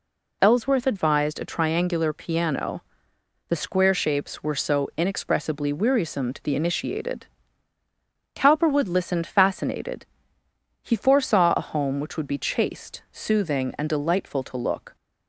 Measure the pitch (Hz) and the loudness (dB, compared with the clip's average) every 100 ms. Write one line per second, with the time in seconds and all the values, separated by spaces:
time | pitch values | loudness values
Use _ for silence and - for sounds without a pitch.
0 | _ _ _ _ 208 240 - 269 262 202 | _ _ _ _ 4 4 2 0 0 0
1 | 156 147 151 - - - 160 165 180 165 | 2 2 0 -4 -8 -2 0 2 0 0
2 | 160 - - 165 170 143 - 185 _ _ | 0 -2 -4 -2 0 -2 -4 -8 _ _
3 | _ _ _ _ _ 170 - 190 190 185 | _ _ _ _ _ -4 -2 2 2 2
4 | 160 143 - - 156 147 - 143 139 - | 0 -2 -4 -8 -4 -4 0 0 0 -2
5 | 180 - - 147 - 143 147 147 226 262 | -2 -2 -2 -2 0 -2 -2 0 2 2
6 | 165 - 123 - - 135 170 - 131 - | 0 -2 -4 -4 -4 0 0 -2 -4 -4
7 | - - - _ _ _ _ _ _ _ | -6 -8 -10 _ _ _ _ _ _ _
8 | _ _ _ - 277 311 320 277 202 175 | _ _ _ 2 4 4 4 2 2 0
9 | - 170 165 - 190 - 135 - - - | 0 -4 0 4 2 2 -4 -4 -6 -10
10 | - _ _ _ _ _ _ _ - 226 | -12 _ _ _ _ _ _ _ -2 2
11 | - 277 - 202 175 - - 151 139 139 | 4 4 4 4 4 2 -2 -2 0 -2
12 | 151 - 147 139 - - 185 - - - | -4 -6 -4 -4 -2 -2 -2 -4 -16 -18
13 | _ - - 214 160 139 131 - 151 147 | _ -14 0 0 2 0 -2 -4 -2 -2
14 | 147 180 - 135 131 123 110 82 - _ | 0 -2 0 -6 -4 -4 -2 -4 -8 _
15 | _ _ | _ _